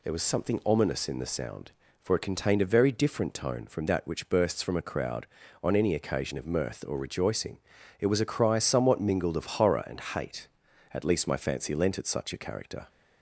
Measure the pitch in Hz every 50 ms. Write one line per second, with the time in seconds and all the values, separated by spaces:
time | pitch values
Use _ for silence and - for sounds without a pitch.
0 | _ - 78 85 - - - 123 - - 117 - - - 110 113 110 87 65 -
1 | - - 69 64 64 - - - 64 57 50 50 50 - _ _ _ _ _ _
2 | _ - 92 85 - 101 95 - - 104 101 101 98 90 110 117 127 139 123 -
3 | 147 147 - - 98 71 - - - 67 60 60 55 55 - - 78 82 87 82
4 | - - 82 - - _ 98 90 87 85 - - - - 90 85 - - - 73
5 | 65 62 58 57 - _ _ - - - - - - 87 101 104 110 104 80 71
6 | - - 73 67 67 - 71 69 62 78 85 82 71 57 55 - - - 71 69
7 | 67 67 - - 90 104 113 - - - - - _ _ - - - - - _
8 | 101 98 107 104 110 - - - 120 110 110 110 - - - 127 127 131 123 -
9 | 104 101 95 95 85 87 80 80 - - - - 110 101 78 60 - - - -
10 | - - - 90 65 - - - - _ _ _ _ _ _ _ _ _ - -
11 | - 78 87 85 - 82 69 67 - 76 69 67 - - 76 76 87 95 - -
12 | - - - - - - - - - - 53 50 - - - - - _ _ _
13 | _ _ _ _